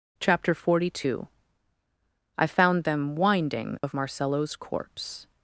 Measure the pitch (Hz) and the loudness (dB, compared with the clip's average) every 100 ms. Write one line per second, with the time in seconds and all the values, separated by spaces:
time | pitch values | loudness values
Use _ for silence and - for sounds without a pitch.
0 | _ _ - 175 - 165 - 170 175 - | _ _ 2 2 2 0 2 2 2 -2
1 | 139 113 - _ _ _ _ _ _ _ | -4 -4 -8 _ _ _ _ _ _ _
2 | _ _ _ - 156 - 180 180 160 151 | _ _ _ -2 0 4 4 4 0 0
3 | 143 151 196 196 151 117 110 107 143 139 | -2 0 2 2 0 -2 -6 -6 -4 -4
4 | 135 - 139 143 151 - - - - - | -6 -4 -2 -2 -4 -8 -8 -8 -8 -14
5 | - - - _ | -14 -16 -20 _